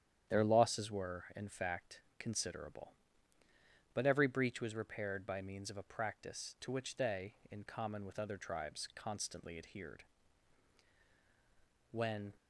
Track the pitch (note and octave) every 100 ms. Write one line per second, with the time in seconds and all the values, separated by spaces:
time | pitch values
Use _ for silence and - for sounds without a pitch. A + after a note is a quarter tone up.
0 | _ _ _ G#2+ G#2+ A2 A2+ - G#2+ G#2
1 | F2+ F2+ - - G#2 - F2+ F2 - -
2 | _ _ A#2+ G#2+ F2+ D#2 D2+ - - -
3 | _ _ _ _ - - - - _ -
4 | C3 C3+ C#3 C3 B2+ - A#2 A2 G#2+ -
5 | G#2 G2 G2 F#2+ G2 G2 G2 G2+ - -
6 | A2 - - - - - - C3 B2+ -
7 | B2+ F#2+ G2 - - G#2+ G2+ - A2 G#2
8 | G2 F#2 G#2 G2 - E2 D2+ - - -
9 | A2+ G2+ - E2+ F2 E2 - G#2 D#2+ G#1+
10 | - _ _ _ _ _ _ - _ _
11 | _ _ _ _ _ - _ _ _ A2+
12 | A2+ G#2+ G2+ -